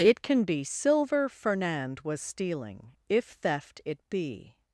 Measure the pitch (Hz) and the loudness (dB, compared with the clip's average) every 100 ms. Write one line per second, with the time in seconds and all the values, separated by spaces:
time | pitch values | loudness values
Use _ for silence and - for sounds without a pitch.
0 | 185 240 - 269 185 151 139 - 277 302 | 6 4 2 2 2 -2 -4 -2 2 4
1 | 285 294 277 - 220 196 180 156 131 135 | 2 0 -2 -4 -2 -2 -2 -2 -4 -6
2 | 156 151 - - 185 156 110 98 110 _ | -6 -6 -8 -6 -4 -4 -8 -14 -20 _
3 | _ 214 - - 180 147 - - - 156 | _ -2 -2 -4 -2 -2 -6 -12 -8 -10
4 | _ 196 156 107 - _ _ | _ -6 -4 -8 -16 _ _